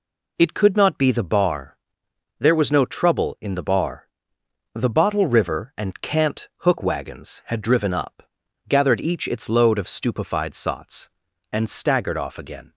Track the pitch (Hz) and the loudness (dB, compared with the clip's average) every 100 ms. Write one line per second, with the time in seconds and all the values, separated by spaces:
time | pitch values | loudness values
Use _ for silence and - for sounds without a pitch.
0 | _ _ _ - 170 - 208 196 196 - | _ _ _ 0 0 4 4 6 2 4
1 | 131 117 85 101 95 73 67 _ _ _ | 0 2 0 2 2 -2 -8 _ _ _
2 | _ _ _ _ 139 160 131 147 127 - | _ _ _ _ 2 2 2 2 2 2
3 | 175 120 78 - 104 90 82 95 76 64 | 2 2 -2 -4 -6 -4 0 0 0 -6
4 | _ _ _ _ _ _ _ 113 117 110 | _ _ _ _ _ _ _ -4 0 2
5 | 196 208 170 117 90 78 113 - 101 - | 0 2 2 2 2 -4 -6 -8 -8 -8
6 | - 156 156 - - _ 180 - 92 73 | -4 0 0 -4 -14 _ 0 2 -2 -4
7 | 67 62 - - - 117 104 123 98 90 | -6 -12 -10 -12 -6 -6 0 0 2 -2
8 | - _ _ _ _ _ _ 139 135 110 | -6 _ _ _ _ _ _ 2 4 2
9 | 170 170 - 117 - 113 117 104 90 - | 0 -4 -4 -4 0 2 4 2 -4 -4
10 | 123 107 95 82 78 - 87 71 78 - | -4 -4 -4 -4 -4 -4 -4 -6 -10 -10
11 | - _ _ _ _ 110 110 - 151 135 | -10 _ _ _ _ -4 -4 -2 0 0
12 | 95 80 67 - 73 69 62 | -2 -4 -6 -10 -14 -14 -16